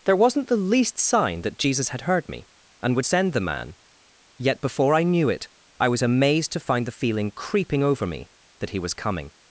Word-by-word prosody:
There 195 - +5
wasn't 250 +6 +3
the 245 - +3
least 225 +3 +2
sign 180 - +2
that - - -5
Jesus 135 -3 +1
had 130 - -7
heard 180 -2 0
me, - - -12 0.3
and 125 +1 +1
would 130 0 0
send 180 +6 +2
the - - 0
man; 75 -10 -5 0.6
yet 135 +1 0
before 135 +2 +1
I 160 - +5
knew 170 -3 +2
it, - - -3 0.3
I 125 - +4
was 120 +1 0
amazed 140 +5 +3
to 175 - -3
find 120 -5 -1
the 125 - -7
feeling 110 -4 -2
creeping 150 - -1
over 140 -6 +1
me 85 -5 -8 0.3
that - - -7
he 95 - -4
was 90 -1 -3
coming. 85 -9 -6
135 Hz, 215 wpm, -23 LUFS, 115-180 Hz, 0.6 s, There